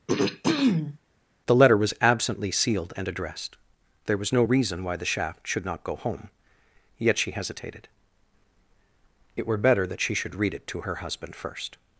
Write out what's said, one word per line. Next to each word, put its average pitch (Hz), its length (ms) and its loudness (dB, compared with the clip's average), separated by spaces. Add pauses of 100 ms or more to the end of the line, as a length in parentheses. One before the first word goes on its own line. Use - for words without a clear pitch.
(1500)
The 123 80 6
letter 123 220 8
was 104 240 0
absently 113 500 2
sealed 92 440 -2
and 95 140 -4
addressed; 85 480 -8 (500)
there 104 100 2
was 98 140 -4
no 123 120 4
reason 107 440 2
why 90 120 -2
the 87 100 -6
shaft - 400 -4
should 92 180 -4
not 90 180 -6
go 85 140 -4
home. - 320 -6 (720)
Yet 113 180 2
she - 140 -4
hesitated. - 580 -10 (1500)
It 113 100 -4
were 110 100 0
better 104 300 4
that 90 160 -6
she - 100 -2
should 87 220 -4
read 98 180 0
it - 140 -10
to 85 160 -8
her 87 140 -6
husband 80 380 -10
first. - 440 -10 (200)